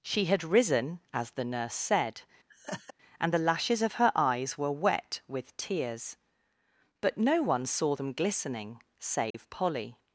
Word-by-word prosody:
She 205 -2 +1
had 190 -1 +2
risen, 175 - +3
as 120 -1 -3
the 130 +1 -4
nurse 120 -1 -4
said, - - +1 1.0
and 165 +1 +1
the 170 -1 +2
lashes 220 +8 +2
of 225 - +1
her 240 -1 +5
eyes 130 +1 +2
were 145 0 -1
wet 185 +8 0
with 130 -1 -8
tears. 120 - -4 0.8
But - - +1
no 290 +10 +4
one 130 - +1
saw 145 +2 +1
them 135 -1 -5
glistening 120 - -3 0.2
save 115 +1 -3
Polly. 135 - -3
145 Hz, 150 wpm, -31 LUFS, 125-190 Hz, 1.0 s, her